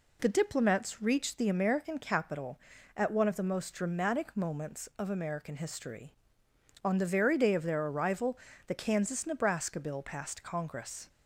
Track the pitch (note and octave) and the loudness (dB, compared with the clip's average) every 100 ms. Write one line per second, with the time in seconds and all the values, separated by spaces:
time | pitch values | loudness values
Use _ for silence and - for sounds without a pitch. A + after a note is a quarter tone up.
0 | _ _ A3+ G#3+ G#4 C4+ A3+ F#3+ - - | _ _ 2 4 2 4 4 4 0 -2
1 | A3 C#4 - - A3 F3+ G3 C#4+ D#4 D#4 | 0 2 0 0 2 4 4 2 -2 -8
2 | - F3 - D3 B2+ - - - - - | 0 -2 0 -6 -6 -10 -18 -20 -14 -2
3 | G3+ G#3+ G#3+ G3+ F#3 F#3+ - - F3 F3 | 2 4 2 2 0 -2 -4 -4 -2 0
4 | F#3+ B3+ D#4+ G#3+ E3+ D3+ D3+ - - - | 0 0 -2 -2 -2 -2 -6 -10 -14 -6
5 | G3 F#3+ D#3+ D3+ - C#3+ D#3+ - - A2+ | -4 -2 -2 -6 -8 -8 -8 -8 -10 -12
6 | C3+ _ _ _ _ _ _ - G3 F#3 | -14 _ _ _ _ _ _ -4 0 2
7 | F#3 F#3+ A3+ D#4 A#3 F#3 D#3+ D#3 D3+ C#3+ | 2 4 4 6 4 4 2 0 0 0
8 | F3 G3 B3 B3 - - - - - G#3+ | 0 0 -2 -4 -14 -20 -8 -4 0 2
9 | G3+ B3+ D#4+ D4 G#3+ E3+ - E3 D3 C#3 | 2 -2 -4 0 2 0 -4 -6 -6 -6
10 | - D3 C3+ - - F3 E3 B2 - - | -8 -10 -8 -12 -6 -6 -4 -8 -10 -12
11 | - _ | -14 _